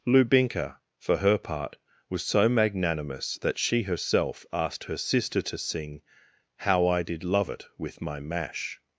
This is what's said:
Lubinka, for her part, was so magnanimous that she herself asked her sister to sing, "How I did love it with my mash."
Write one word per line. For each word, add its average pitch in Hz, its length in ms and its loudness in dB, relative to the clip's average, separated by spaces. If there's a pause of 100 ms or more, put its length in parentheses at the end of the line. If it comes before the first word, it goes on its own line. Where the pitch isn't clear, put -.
Lubinka, 123 720 4 (200)
for 87 200 2
her 101 200 4
part, 73 400 -6 (320)
was 90 140 -2
so 107 240 2
magnanimous 87 920 0
that - 160 -2
she 117 260 0
herself 87 680 -2
asked 82 320 -4
her 80 120 -4
sister - 440 0
to - 160 -8
sing, 76 440 -8 (560)
"How 90 300 4
I 87 160 2
did 85 200 -6
love 95 260 0
it - 160 -10 (120)
with 76 220 -8
my 73 200 -6
mash." 78 600 -6 (180)